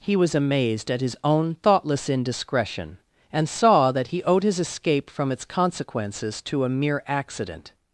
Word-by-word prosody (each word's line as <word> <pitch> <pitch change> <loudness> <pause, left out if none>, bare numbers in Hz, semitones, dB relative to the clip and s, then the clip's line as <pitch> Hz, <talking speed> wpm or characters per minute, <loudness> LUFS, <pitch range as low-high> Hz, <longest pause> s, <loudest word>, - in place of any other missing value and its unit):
He 205 - +1
was 175 -5 +3
amazed 135 -7 0
at 125 -1 -1
his 125 -2 -3
own 155 +2 +2
thoughtless 165 -5 +2
indiscretion; 125 - -3 0.4
and 155 0 0
saw 210 - +6
that 130 -2 -2
he 175 +5 -5
owed 185 +3 +3
his 210 -3 +2
escape 155 -4 -1
from 145 -3 -3
its 130 - -5
consequences 115 - -3
to 140 -3 -1
a 125 - -1
mere 145 +2 -1
accident. 110 - -6
140 Hz, 165 wpm, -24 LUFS, 125-165 Hz, 0.4 s, saw